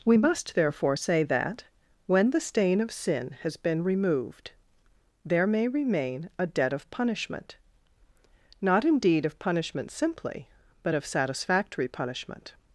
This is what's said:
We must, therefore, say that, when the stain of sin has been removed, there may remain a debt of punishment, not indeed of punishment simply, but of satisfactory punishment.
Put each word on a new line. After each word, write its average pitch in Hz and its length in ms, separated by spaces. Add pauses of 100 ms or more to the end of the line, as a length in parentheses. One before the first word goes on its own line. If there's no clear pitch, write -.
We 226 120
must, 294 400
therefore, 147 400
say 160 300
that, 143 400 (420)
when 190 240
the 311 100
stain 190 400
of 226 120
sin 135 500
has 156 140
been 165 280
removed, 180 680 (720)
there 170 220
may 214 200
remain 175 680
a 180 80
debt 135 260
of 139 180
punishment, - 680 (1040)
not 196 220
indeed 196 420
of - 140
punishment 165 500
simply, - 580 (360)
but 160 120
of 143 120
satisfactory 143 840
punishment. - 680 (200)